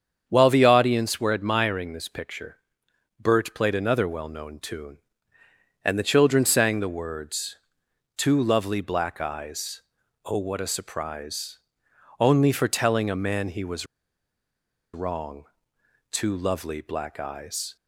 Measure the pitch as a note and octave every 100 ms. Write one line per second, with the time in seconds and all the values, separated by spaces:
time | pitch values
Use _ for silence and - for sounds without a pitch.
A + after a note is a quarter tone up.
0 | _ _ _ B2 C3 C3+ B2 A#2+ B2 A#2
1 | A2+ - A2 G#2+ G2+ A2 A2+ F#2+ F2+ E2
2 | - - F2 - - _ _ _ _ _
3 | _ _ A2 A2+ A2 - G#2+ G2 G#2 B2
4 | F#2 E2 D#2 D#2 D2+ D2+ - E2 D2 D2
5 | _ _ _ _ _ _ _ _ - G2+
6 | G2+ C#3+ C#3+ C3+ B2 B2+ A2+ G#2+ G2 E2+
7 | E2 D#2+ D2+ - - - _ _ _ _
8 | _ - C#3 C#3+ A#2 A2+ G2+ G#2 F2+ F2+
9 | E2+ - D#2 D2+ D2+ D2+ - - _ _
10 | _ _ - G#2+ F#2+ F#2+ F#2+ - - -
11 | D#2 D2+ D2 - - - _ _ _ _
12 | _ _ B2 C#3+ C#3 C3 B2 - A#2+ A2+
13 | G#2+ F#2+ G2 G2+ G2 F2+ F#2 F2 - _
14 | _ _ _ _ _ _ _ _ _ E2
15 | F2+ E2+ D2 C#2+ D2 _ _ _ _ _
16 | _ - G#2+ F#2+ F#2 F#2 D#2+ D#2 - D#2
17 | D2+ - C#2+ C#2+ D2+ - - -